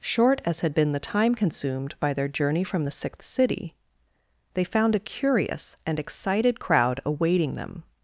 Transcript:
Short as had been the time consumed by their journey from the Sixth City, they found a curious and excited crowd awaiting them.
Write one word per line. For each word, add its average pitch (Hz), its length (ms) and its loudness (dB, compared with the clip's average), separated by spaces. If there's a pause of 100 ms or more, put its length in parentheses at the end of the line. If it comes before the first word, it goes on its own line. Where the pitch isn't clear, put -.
Short 254 420 2
as - 180 -2
had 156 120 0
been 151 180 2
the 143 80 -2
time 220 360 2
consumed 135 640 -2
by 147 140 0
their 139 140 -2
journey 147 360 0
from 170 220 -2
the 143 60 -2
Sixth - 380 -8
City, - 460 0 (800)
they 180 100 0
found 220 320 2
a 196 40 0
curious - 760 -2 (100)
and 156 140 0
excited 214 580 0
crowd 127 480 2
awaiting 160 480 0
them. 101 300 -8 (200)